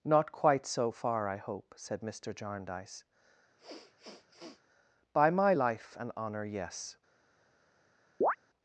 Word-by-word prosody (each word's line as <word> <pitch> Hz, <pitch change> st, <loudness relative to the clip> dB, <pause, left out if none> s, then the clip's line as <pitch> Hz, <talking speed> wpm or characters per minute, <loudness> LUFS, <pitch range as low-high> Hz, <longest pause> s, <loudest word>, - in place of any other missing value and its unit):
"Not 155 Hz, +1 st, +5 dB
quite 140 Hz, -3 st, +4 dB
so 120 Hz, -4 st, 0 dB
far, 110 Hz, -3 st, -1 dB
I 95 Hz, -, -4 dB
hope?" 100 Hz, -, -10 dB
said -, -, -7 dB
Mister 110 Hz, 0 st, -8 dB
Jarndyce. 95 Hz, -4 st, -9 dB, 2.1 s
"By 150 Hz, +1 st, +8 dB
my 195 Hz, +2 st, +6 dB
life 120 Hz, -8 st, +1 dB
and 120 Hz, +1 st, -8 dB
honour, 105 Hz, -1 st, -5 dB
yes!" 100 Hz, -4 st, -7 dB
110 Hz, 105 wpm, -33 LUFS, 105-140 Hz, 2.1 s, By